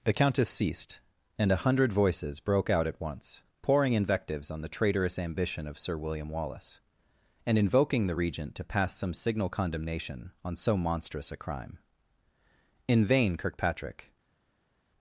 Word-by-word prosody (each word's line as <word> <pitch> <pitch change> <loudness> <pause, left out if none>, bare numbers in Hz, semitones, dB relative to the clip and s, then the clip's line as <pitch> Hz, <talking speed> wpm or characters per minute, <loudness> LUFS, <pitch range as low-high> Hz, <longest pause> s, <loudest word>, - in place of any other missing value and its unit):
The 110 - +3
countess 140 +3 +4
ceased; - - 0 0.4
and 105 -3 +3
a 95 - +3
hundred 130 -3 +4
voices 90 -7 +1
broke 100 +1 +1
out 80 -1 +3
at 80 - -6
once, - - -8 0.2
pouring 140 -2 +4
invectives 95 -8 -1
on 80 0 -7
the 80 - -7
traitorous 95 -4 +1
ambition 85 -2 -3
of 75 - -11
Sir 85 -3 -2
William 75 0 -6
Wallace, 80 -3 -7 0.6
and 115 -2 +3
invoking 125 +2 +4
the 85 -3 -2
regent 85 -3 -3
to - - -7
pass - - 0
some 95 -3 0
signal 105 0 0
condemnation 80 - -5
on 90 -1 -5
so 110 -4 +2
monstrous 85 -2 -3
a - - -7
crime. - - -9 1.1
In 115 -4 +6
vain 110 -8 +4
Kirkpatrick - - -4
90 Hz, 150 wpm, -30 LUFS, 80-110 Hz, 1.1 s, In